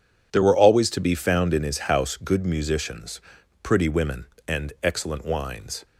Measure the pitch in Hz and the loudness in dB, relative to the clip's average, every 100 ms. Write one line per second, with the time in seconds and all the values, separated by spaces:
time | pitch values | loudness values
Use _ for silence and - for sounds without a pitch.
0 | _ _ _ 98 98 95 104 113 113 - | _ _ _ 2 4 8 8 8 2 -2
1 | 90 85 - 90 90 78 73 69 - 71 | -2 0 2 2 2 0 -2 -6 0 0
2 | 65 - - 95 92 78 76 78 - 55 | 0 -8 -2 -2 0 -4 -2 -4 -6 -12
3 | 55 - - - _ _ - 104 80 78 | -14 -18 -20 -20 _ _ -2 0 2 0
4 | 78 62 64 _ - 78 73 - 87 - | -2 -6 -14 _ -8 -6 -6 -4 -4 -4
5 | 80 76 80 78 67 57 50 - - | -8 -8 -6 -6 -6 -12 -14 -16 -16